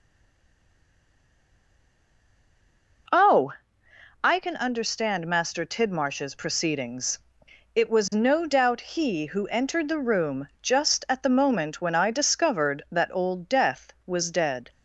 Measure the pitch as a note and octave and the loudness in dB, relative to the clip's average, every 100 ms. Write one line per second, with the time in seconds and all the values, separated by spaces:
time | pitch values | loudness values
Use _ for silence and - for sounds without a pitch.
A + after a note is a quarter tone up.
0 | _ _ _ _ _ _ _ _ _ _ | _ _ _ _ _ _ _ _ _ _
1 | _ _ _ _ _ _ _ _ _ _ | _ _ _ _ _ _ _ _ _ _
2 | _ _ _ _ _ _ _ _ _ _ | _ _ _ _ _ _ _ _ _ _
3 | - E4 G4+ A3 C3+ - _ _ _ - | 0 4 6 6 2 -8 _ _ _ -20
4 | - _ B3+ F4+ F4+ D#4+ B3 A#3 G#3+ - | -20 _ 0 0 -2 -4 -4 -2 -4 -2
5 | A3 F#3+ E3 F3 E3 - D#3+ - A3+ F3 | -2 -2 0 -2 -2 -6 -8 -2 -2 0
6 | C#3+ - C#3+ - E3 - E3 D3 A#2+ B2+ | -4 -4 -8 -8 -6 -2 -2 -2 -6 -6
7 | - - _ _ _ - _ - A3+ A3 | -6 -8 _ _ _ -20 _ -2 2 2
8 | G3 G#3+ A#3+ D#4 E4 C#4 B3 A#3+ - - | 2 2 4 2 2 2 2 0 -6 -4
9 | D4 E3 D3+ G3 G#3 A3 C4+ E4 D4 D#4+ | -2 -2 -4 -6 -2 -2 -2 -2 -2 -2
10 | A#3+ G3+ D#3 C3+ C#3 _ - C4 D4+ - | 0 0 0 -4 -8 _ 0 0 2 -2
11 | - C4 C4+ B3+ C#4 G#3 D3+ - E3+ E3 | -2 -2 2 4 4 2 -2 -4 -2 0
12 | G3 A#3 C#4+ - D#4+ F#3+ D3 C#3+ - F3 | 0 0 -2 0 0 2 0 -2 -4 -2
13 | D#3+ F#3 F#3 F#3 E3+ C4 F3+ C3 - _ | -2 -2 -2 -4 -2 2 2 -2 -16 _
14 | - F3 F3 E3+ D#3 B2+ A#2+ _ | -6 -4 -2 -2 -2 -4 -10 _